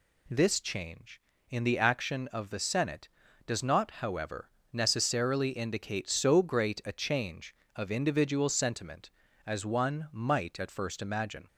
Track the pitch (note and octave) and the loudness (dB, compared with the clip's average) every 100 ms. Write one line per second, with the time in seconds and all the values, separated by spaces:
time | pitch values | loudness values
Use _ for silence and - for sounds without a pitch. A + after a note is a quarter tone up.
0 | _ _ - B2 E3+ - - G2+ E2+ - | _ _ -4 4 4 4 -2 -6 -8 -14
1 | - - _ _ _ A#2+ A#2 A#2+ A2+ B2+ | -18 -20 _ _ _ 0 2 6 4 4
2 | - C3+ B2+ A2+ G2+ G2 - F#3+ B2+ C#2+ | -4 -4 -4 -6 -6 -4 0 0 0 -4
3 | - _ _ _ - A2+ B2+ D#3+ A3+ - | -14 _ _ _ -4 -2 2 2 0 -6
4 | A2+ F2 D2+ C2 - _ _ A#2 A2 A#2 | -4 -4 -6 -8 -12 _ _ 0 2 2
5 | - A#2+ B2 C#3 C3+ B2 A#2 G#2+ - G2 | 2 2 2 2 0 -2 -4 -4 -4 -4
6 | - - C3+ E3 E3+ B2 G#2+ G#2 - - | -2 2 6 6 6 2 0 -2 -8 -6
7 | - C#3+ G2+ C2+ - _ _ - F#2+ A2 | -2 -2 -2 -8 -16 _ _ -8 -2 0
8 | D3 D3 D3 C#3+ C#3+ - B2 A2+ E2+ D#2 | 2 2 2 2 2 2 0 -2 -10 -14
9 | - _ _ _ - G#2+ G#2 A#2 C3 D3+ | -18 _ _ _ -6 -4 0 0 0 -2
10 | D#3 A2 A#2+ C#3+ F2 - F#2 - F#2 - | -6 -4 0 0 -2 -6 -8 -4 -6 -4
11 | G2+ G#2 G#2+ - - | -4 -4 -4 -8 -14